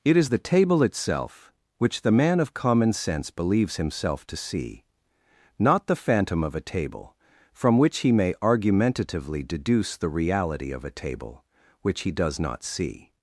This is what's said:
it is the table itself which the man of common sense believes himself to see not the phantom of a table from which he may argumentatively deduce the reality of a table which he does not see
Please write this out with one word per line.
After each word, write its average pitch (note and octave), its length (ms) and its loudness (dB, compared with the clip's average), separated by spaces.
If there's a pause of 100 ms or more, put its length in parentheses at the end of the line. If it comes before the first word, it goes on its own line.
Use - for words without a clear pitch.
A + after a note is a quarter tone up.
it D#3+ 140 4
is D3 140 2
the A2+ 100 0
table F3+ 440 2
itself - 680 -4 (260)
which - 260 -2
the A#2 80 2
man D#3 280 4
of D3+ 140 -2
common A#2 400 2
sense - 380 -4
believes F#2+ 440 0
himself D#2 520 -4
to - 100 -10
see A#1 480 -10 (720)
not D3 300 2
the F3+ 100 0
phantom G2 460 0
of D2 120 -4
a D#2 60 -4
table C#2 540 -8 (380)
from A#2+ 240 2
which D3+ 220 2
he B2+ 140 2
may F#2+ 280 4
argumentatively G2+ 1040 0
deduce F2+ 540 0
the F2 100 -4
reality E2 640 -2
of C2 140 -10
a C#2 60 -8
table A#1+ 520 -10 (380)
which G2 200 -2
he G2 100 -2
does D#2+ 280 -2
not C#2 240 -4
see - 480 -8 (120)